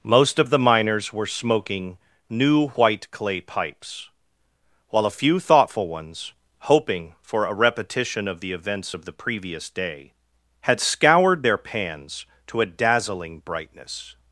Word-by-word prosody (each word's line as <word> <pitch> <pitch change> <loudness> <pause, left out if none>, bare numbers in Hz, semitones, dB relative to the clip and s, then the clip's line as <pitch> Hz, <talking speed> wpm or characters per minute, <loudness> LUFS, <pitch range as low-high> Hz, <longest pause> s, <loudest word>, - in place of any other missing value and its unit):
Most 130 +7 +5
of 155 - +3
the 145 - +5
miners 110 -5 +3
were 105 -1 -4
smoking 100 -5 -3 0.3
new 145 +5 +2
white 115 -4 +1
clay 100 -3 -4
pipes, 90 - -8 0.8
while 110 -1 +1
a 105 - 0
few 160 +6 +1
thoughtful - - +4
ones, 80 -3 -11 0.3
hoping 95 - +1
for - - -2
a - - -4
repetition 115 -1 0
of 95 -3 -6
the 95 +1 -8
events 95 +2 -6
of - - -11
the - - -13
previous 95 -9 -7
day, 70 -1 -8 0.5
had - - +2
scoured 175 0 +5
their 120 - +3
pans 80 -10 -8 0.2
to 115 - -2
a - - +2
dazzling 90 -5 -1
brightness. - - -10
110 Hz, 145 wpm, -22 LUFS, 90-120 Hz, 0.8 s, Most